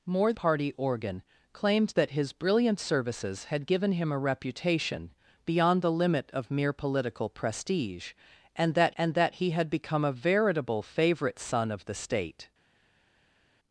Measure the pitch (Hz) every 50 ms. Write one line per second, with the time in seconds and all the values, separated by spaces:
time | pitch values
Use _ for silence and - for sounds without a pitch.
0 | _ 180 180 185 202 226 233 - - 170 156 147 147 143 - - 135 135 127 113
1 | 113 101 92 92 - _ _ _ _ _ _ - - 202 208 220 220 202 - 185
2 | 151 - 135 151 143 135 - _ 160 185 202 233 240 233 208 - - - 160 135
3 | 120 120 117 - - 98 95 95 - - 151 147 139 - 185 185 196 202 190 170
4 | 170 156 143 139 135 139 131 - - 131 120 - - 175 170 156 - - - 82
5 | 82 85 _ _ _ _ _ _ _ - 165 170 165 170 180 185 175 170 165 165
6 | 175 180 165 139 - - - 135 120 - 139 139 143 143 139 - - 139 135 139
7 | 123 120 - - 117 104 _ - - 113 110 - - - 190 175 127 98 90 87
8 | - - - _ - - - _ _ _ _ - 165 165 147 170 170 - - -
9 | 165 165 147 170 170 - - - 180 180 160 170 170 151 160 156 - - 160 151
10 | 151 143 135 120 120 170 190 208 226 208 170 156 131 - 113 107 101 - - -
11 | 160 170 170 - 147 123 - - - - - 117 113 110 107 98 - - 101 -
12 | - - 127 107 90 78 - - - _ _ _ _ _ _ _ _ _ _ _
13 | _ _ _ _ _ _ _ _ _ _ _ _ _ _